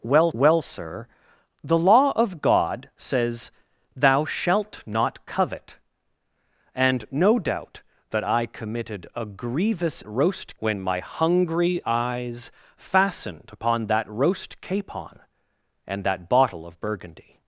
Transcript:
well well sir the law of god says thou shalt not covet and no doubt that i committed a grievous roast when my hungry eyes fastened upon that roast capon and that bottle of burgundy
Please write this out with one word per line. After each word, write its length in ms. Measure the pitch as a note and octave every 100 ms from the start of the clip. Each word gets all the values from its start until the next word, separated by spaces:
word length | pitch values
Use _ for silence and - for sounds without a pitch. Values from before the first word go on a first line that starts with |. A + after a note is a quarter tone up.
well 300 | A#2 C#3+ E3+
well 300 | A#2 C#3+ E3
sir 460 | - - E2 F#2 A#2+ _ _ _ _ _
the 160 | C#3 E3
law 340 | F3 A#3 C#4 -
of 240 | A3+ F3
god 480 | C3 G2+ E2+ G2 - _
says 540 | - C3 A#2+ A#2 - _ _ _ _
thou 300 | - C3+ C3+
shalt 580 | D3+ - - G3+ G3+ - -
not 400 | A2 C3 - -
covet 520 | - - E2 - - _ _ _ _ _ _ _ _ _
and 300 | C3 C3 B2+ A#2+
no 280 | C#3 F#3+ A#3
doubt 440 | C3+ F2+ D2+ - _ _ _
that 140 | A2
i 220 | G2 A#2 A#2
committed 600 | - G#2+ A#2 A2+ G#2 -
a 120 | A#2+ G#2+
grievous 760 | F#2+ A#2+ B2+ G#3+ F3+ E3 - -
roast 540 | G#2+ E3+ - - -
when 200 | A2 G#2
my 200 | F#2 F#2
hungry 840 | - - E3 F3+ F3 E3 F3 F3+ A2
eyes 680 | A#2 A#2+ B2 B2 A#2+ - _ _ _
fastened 720 | - F#3+ G3 - G#2 D#2 -
upon 360 | - A#2 A#2 G#2+
that 200 | A2 A2
roast 540 | G#2+ D3 G3 - -
capon 580 | - G3 - - D#2+ - _ _ _ _ _ _ -
and 180 | G2
that 260 | F#2+ F#2+ F2+
bottle 360 | B2 C3 E2+ E2
of 140 | E2
burgundy 640 | G#2+ G#2 F2 D#2 _ _